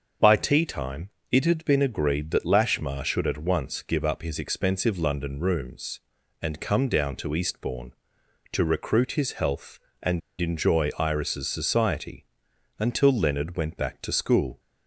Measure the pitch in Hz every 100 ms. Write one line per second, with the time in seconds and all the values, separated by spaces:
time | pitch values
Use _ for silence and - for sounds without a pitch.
0 | _ _ 107 107 - 147 165 - 65 69
1 | 92 _ _ 135 151 160 - 139 135 107
2 | 73 73 76 85 82 101 110 - 73 69
3 | - - 78 73 80 90 65 - - 80
4 | 76 73 80 76 71 - 95 95 120 92
5 | 78 71 71 69 90 85 65 - - -
6 | _ _ _ _ 82 76 - 107 135 82
7 | 71 69 76 78 90 - 67 64 62 _
8 | _ _ _ _ _ - 80 80 - 110
9 | 127 - 135 - 78 69 - - _ _
10 | - 87 _ - 85 82 98 82 73 -
11 | 80 78 - 69 69 - 78 120 110 73
12 | - 71 _ _ _ _ _ _ 113 -
13 | 139 127 78 71 78 87 78 - 67 -
14 | - - - 117 69 65 _ _